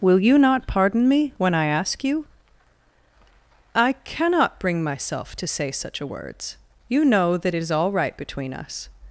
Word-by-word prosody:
"Will 185 -1 +6
you 240 +8 +6
not 265 -2 +4
pardon 200 +6 +2
me 285 0 +3
when 185 -1 +1
I 160 -2 +2
ask 155 - -1
you?" 295 +3 -1 1.5
"I 235 +3 +4
cannot 335 0 +1
bring 175 -3 -1
myself 145 -3 -6
to 180 - -6
say 145 -3 -3
such - - -7
a - - -6
words. - - -10 0.3
You 280 +5 +2
know 185 -9 +4
that 180 0 -2
it 165 -1 -2
is 165 0 -6
all 160 +5 +1
right 190 -3 -1
between 135 -2 -9
us. - - -10
190 Hz, 180 wpm, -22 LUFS, 165-265 Hz, 1.5 s, Will